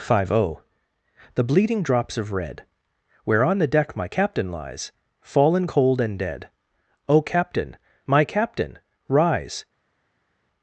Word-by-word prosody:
Five 95 -3 +1
O 105 -8 +1 0.7
the 125 - +2
bleeding 200 - +2
drops 125 -5 -1
of 105 -2 -4
red! 90 -6 -6 0.6
Where 110 +2 +3
on 190 +6 +2
the 155 - +3
deck 150 +2 +1
my - - -5
Captain 190 - -1
lies, 75 -7 -9 0.3
Fallen 170 +6 +3
cold 130 -5 +2
and 110 -4 -1
dead. 90 -6 -7 0.6
O 155 +2 +7
Captain! 175 +3 -2 0.3
my 145 +2 +5
Captain! 225 +6 -3 0.3
rise - - +1
135 Hz, 130 wpm, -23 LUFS, -, 0.7 s, O